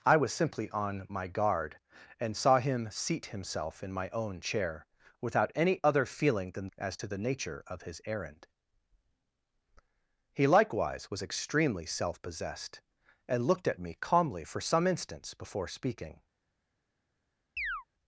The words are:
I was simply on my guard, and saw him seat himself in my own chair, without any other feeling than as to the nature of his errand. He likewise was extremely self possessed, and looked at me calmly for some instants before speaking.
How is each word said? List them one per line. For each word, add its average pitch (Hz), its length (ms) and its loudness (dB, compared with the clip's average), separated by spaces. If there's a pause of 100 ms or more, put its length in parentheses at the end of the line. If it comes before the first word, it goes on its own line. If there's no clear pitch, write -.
I 147 140 10
was 131 160 4
simply 123 380 0
on 101 380 -2
my 95 180 -4
guard, 90 520 0 (400)
and 113 160 -2
saw 131 220 6
him 123 320 0
seat - 380 -4
himself 90 560 -6
in 95 100 -6
my 95 160 -4
own 104 320 -6
chair, 85 460 -2 (340)
without 113 320 2
any 175 300 2
other 143 240 4
feeling 101 460 0
than 98 220 -6
as 98 220 -4
to - 120 -8
the 98 100 -6
nature 107 500 -4
of 90 140 -10
his - 240 -12
errand. 87 420 -8 (1800)
He 139 160 4
likewise 107 640 4
was 101 100 -6
extremely 104 640 0
self 87 360 -4
possessed, 85 600 -8 (460)
and 120 180 0
looked 180 220 2
at - 120 0
me 85 160 -8
calmly 135 500 2
for 101 160 -6
some 165 260 2
instants - 460 -4
before - 340 -6
speaking. 85 540 -8 (1900)